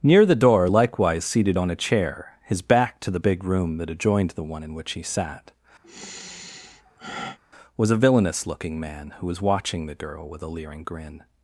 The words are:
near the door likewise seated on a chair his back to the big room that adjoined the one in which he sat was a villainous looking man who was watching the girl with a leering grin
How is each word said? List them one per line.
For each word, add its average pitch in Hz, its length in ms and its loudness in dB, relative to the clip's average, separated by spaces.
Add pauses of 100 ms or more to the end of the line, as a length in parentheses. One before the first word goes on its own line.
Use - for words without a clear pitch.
near 185 220 8
the 180 100 4
door 110 320 6
likewise 95 600 2
seated 95 340 2
on 90 140 0
a 85 40 -4
chair - 600 -4 (100)
his 92 160 -4
back 120 380 2
to - 100 -6
the 90 100 -4
big 92 280 0
room 92 320 0
that 82 120 -6
adjoined 98 420 0
the 85 120 -10
one 78 180 -10
in 78 140 -12
which - 160 -10
he 85 120 -10
sat 78 500 -8 (2250)
was 110 140 2
a 113 40 4
villainous 110 520 2
looking 80 320 -8
man 76 400 -12
who 90 80 -6
was 87 120 -6
watching 98 460 -2
the 76 80 -12
girl 76 340 -14
with 78 140 -14
a 80 60 -10
leering 78 360 -12
grin 78 380 -12 (220)